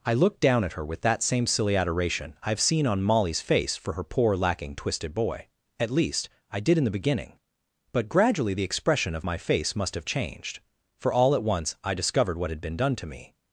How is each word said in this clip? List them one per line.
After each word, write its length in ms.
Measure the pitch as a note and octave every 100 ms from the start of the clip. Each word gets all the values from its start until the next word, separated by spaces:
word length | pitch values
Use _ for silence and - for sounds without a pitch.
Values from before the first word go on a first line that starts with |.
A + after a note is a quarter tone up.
I 120 | -
looked 240 | A#2 F3 -
down 240 | C#3 B2
at 100 | F#2+
her 100 | -
with 180 | D2+ E2
that 200 | A2+ A2+
same 240 | - B2
silly 300 | A#2+ - G#2
adoration 600 | G2 F2 E2+ F2 - D#2 -
I've 180 | G#2+ A2
seen 280 | - D#3+ C#3
on 160 | G2
Molly's 380 | G2 A2+ F#2 D#2+
face 340 | - D3+ -
for 180 | - -
her 100 | E2+
poor, 320 | F2 - A#2
lacking, 400 | F#2+ F2+ - D2
twisted 380 | C#2+ - - D#2+
boy. 340 | F#2+ A2 - - _ _ _
At 120 | A#2
least, 360 | C#3 G2 - - _ _
I 100 | G2+
did 180 | G#2+ E3
in 80 |
the 60 | B2
beginning. 460 | G2 C#3 B2 C2 - _ _ _ _ _
But 180 | B2+ G#2+
gradually 460 | E3+ A#3 G#3+ G#2+
the 80 | F#2+
expression 500 | F#2+ - - D3+ G2
of 140 | E2
my 120 | F2 E2+
face 380 | - A2+ D2+
must 200 | G#2 F#2
have 100 | F2
changed; 560 | - C#3+ D#2 - - - _ _ _ _
for 160 | C3
all 220 | A#2+ B2+
at 80 | C#3
once 320 | A2 F2+ D#2+ -
I 120 | G2
discovered 420 | F#2 - C#3 G#2 E2+
what 140 | E2+
had 100 | D#2
been 160 | D#2+ E2
done 180 | C3+
to 120 | B2 D#2+
me. 280 | C2 B1+ _ _